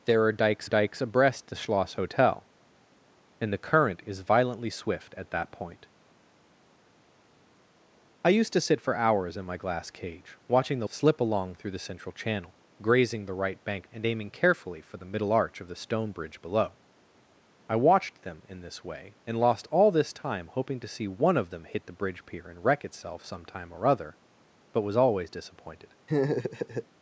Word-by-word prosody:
There 115 -2 +5
are 110 - +5
dikes 110 -1 +1
dikes 105 +1 +1
abreast 130 0 +3
the - - -11
Schloss - - -1
Hotel, - - +2 0.9
and 110 -3 -3
the 100 - -2
current 150 - +3
is 100 -2 -9
violently 120 +3 +2
swift - - -5
at - - -12
that - - -4
point. - - -14 2.4
I - - +8
used 220 +4 +5
to 180 - +4
sit 155 -2 +2
for 130 - -1
hours 105 -7 +1
in 100 - -8
my 90 0 -7
glass 90 -3 -6
cage, - - -13
watching 130 +2 +2
the 110 - -3
slip 155 +5 +3
along 100 -6 -1
through 105 +1 -9
the 95 - -8
central 90 -1 -12
channel, 105 -6 -5 0.2
grazing 115 -1 +3
the 95 - -7
right 95 0 -3
bank 100 -4 -7
and 115 -1 -13
aiming 110 -2 -2
carefully 120 - +1
for 75 - -16
the 95 0 -16
middle 105 0 -2
arch 115 -2 +2
of 100 - -13
the 90 - -12
stone 110 +1 -4
bridge 95 - -11
below; - - -1 0.9
I 110 - 0
watched 155 +11 +4
them 85 -4 -12
in 95 -2 -15
this 85 -2 -13
way, - - -13
and 115 0 -4
lost 120 0 +3
all 200 +6 +6
this 150 -4 +2
time 90 -6 -6
hoping 130 +7 -5
to - - -12
see 110 -4 -7
one 100 - +3
of 100 -11 -1
them 85 -3 -12
hit - - -7
the 90 -1 -18
bridge 95 -2 -5
pier 85 0 -14
and 85 0 -18
wreck - - +4
itself - - -12
sometime - - -13
or - - -9
other, - - +2 0.6
but 115 - +2
was 105 +2 -3
always 100 -9 +4
disappointed. - - -16
110 Hz, 180 wpm, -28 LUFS, 95-125 Hz, 2.4 s, I